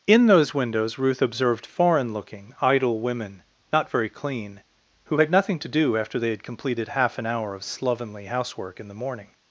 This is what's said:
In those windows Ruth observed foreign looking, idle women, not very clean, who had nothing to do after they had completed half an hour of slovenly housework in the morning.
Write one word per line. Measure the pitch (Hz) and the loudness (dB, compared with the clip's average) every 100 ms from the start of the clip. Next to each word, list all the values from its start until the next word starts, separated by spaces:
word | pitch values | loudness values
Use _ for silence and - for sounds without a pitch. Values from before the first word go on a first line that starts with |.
| - | 6
In | 226 | 6
those | 233 185 147 | 8 6 6
windows | 143 123 110 113 123 | 0 0 0 -2 0
Ruth | 131 131 | 0 2
observed | 127 120 127 113 | 0 2 0 0
foreign | - - 175 160 120 | -6 0 2 2 0
looking, | 107 98 101 101 - | -6 -10 -18 -18 -2
idle | 131 135 127 110 | 2 4 2 0
women, | 120 120 104 98 _ _ _ | -2 -4 -8 -12 _ _ _
not | 156 - | -2 0
very | 127 110 | -2 -2
clean, | - 143 127 104 101 _ _ _ _ | -6 -8 -6 -10 -16 _ _ _ _
who | _ 151 | _ 0
had | 156 | 4
nothing | 185 196 165 | 2 2 -6
to | 131 | -2
do | 151 147 | 0 2
after | 110 107 123 | 0 -2 -2
they | 117 | -2
had | 107 | -4
completed | - 117 139 117 110 | -8 -8 -4 -4 -2
half | 135 123 - | 0 0 0
an | |
hour | 113 117 107 | -4 -4 -6
of | 98 | -8
slovenly | - - 127 117 113 104 | -10 -4 -2 -2 -6 -12
housework | 101 123 123 - 92 90 | -6 -4 -4 -8 -10 -12
in | 104 | -14
the | |
morning. | 104 127 120 98 _ _ | -8 -8 -8 -14 _ _